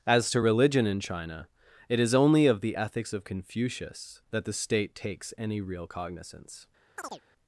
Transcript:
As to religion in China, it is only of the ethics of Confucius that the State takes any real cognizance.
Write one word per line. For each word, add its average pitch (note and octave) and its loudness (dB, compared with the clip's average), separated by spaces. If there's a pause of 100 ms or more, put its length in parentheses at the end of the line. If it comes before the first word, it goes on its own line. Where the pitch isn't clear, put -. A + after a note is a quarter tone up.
As A#2+ 2
to B2 2
religion A#2 4
in G2 -2
China, E2 -10 (400)
it A#2+ 0
is A#2 2
only D3 8
of G#2+ 4
the A2 -4
ethics G#2+ -6
of G2+ -6
Confucius - -8
that A2 -4
the G#2+ -6
State G#2 -2
takes - -10
any G#2+ -4
real F2+ -8
cognizance. - -12 (800)